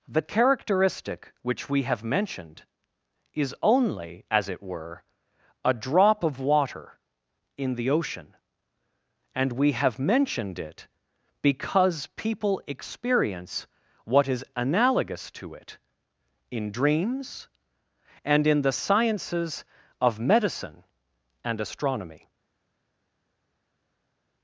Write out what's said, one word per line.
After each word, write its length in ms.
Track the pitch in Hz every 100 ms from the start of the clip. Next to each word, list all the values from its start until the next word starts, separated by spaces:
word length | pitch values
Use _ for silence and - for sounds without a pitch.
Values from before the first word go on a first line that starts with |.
| -
The 140 | 135
characteristic 1120 | - 214 254 269 - 190 190 - - 87 - _
which 280 | 123 123 -
we 140 | 139
have 200 | 123 113
mentioned 600 | 113 147 214 - 82 78 _ _ _ _ _ _ _
is 220 | 151 135 -
only, 640 | 190 262 233 98 85 87 -
as 180 | 107 98
it 120 | 90
were, 420 | 98 87 82 82 _ _ _ _ _ _
a 100 | 131
drop 500 | 120 131 160 208 214
of 160 | 160 131
water 600 | 135 151 139 - 73 - _ _ _ _ _
in 200 | - 131
the 140 | 120 120
ocean, 460 | 156 156 92 76 _ _ _ _ _ _ _ _ _ _
and 180 | 135 131
we 200 | 123 147
have 260 | 120 139 117
mentioned 580 | 131 262 277 - 101 87
it 300 | 80 - - _ _ _ _ _
because 680 | 143 139 - 196 185 160 -
people 460 | - 220 220 208 196 -
experience 1000 | 135 - - 247 254 123 90 90 - - _ _ _
what 240 | - 131 139
is 160 | 127 -
analogous 720 | - 123 170 254 226 95 90 -
to 220 | - 87
it 240 | 76 - - _ _ _ _ _ _ _
in 220 | 120 107
dreams 760 | 104 143 151 208 262 262 - - _ _ _ _ _ _ -
and 220 | - 147 151
in 160 | 147
the 80 | 135
sciences 920 | - - 202 233 214 - 175 165 - - _ _ _
of 180 | 127 107
medicine 640 | 123 226 202 - 82 78 _ _ _ _ _ _
and 180 | 120 110
astronomy. 680 | 107 - 143 123 87 78 _ _ _ _ _ _ _ _ _ _ _ _ _ _ _ _ _ _ _ _ _ _